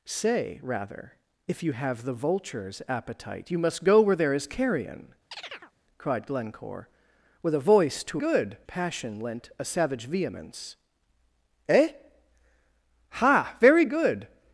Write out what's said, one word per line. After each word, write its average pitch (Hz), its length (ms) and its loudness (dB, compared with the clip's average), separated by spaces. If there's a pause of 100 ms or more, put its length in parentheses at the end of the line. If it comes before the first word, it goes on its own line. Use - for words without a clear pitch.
"Say, 196 560 -4
rather, 117 540 -8 (340)
if 175 120 -4
you 160 120 -4
have 120 320 -4
the 131 80 -4
vulture's 120 720 -4
appetite, 113 640 -8
you 170 80 -2
must 165 240 -2
go 208 180 8
where 202 140 4
there 156 180 2
is 143 140 -2
carrion!" 220 640 -4 (840)
cried 123 280 -4
Glencore, 107 600 -8 (560)
with 165 100 0
a 143 160 0
voice 190 360 4
to - 140 -6
good 156 500 0
passion 147 520 -8
lent 117 300 -8 (100)
a 127 60 -8
savage 135 400 -2
vehemence. 120 720 -6 (920)
"Eh? 285 220 6 (1160)
ha! 240 540 2
very 302 240 8
good! 208 420 -2 (240)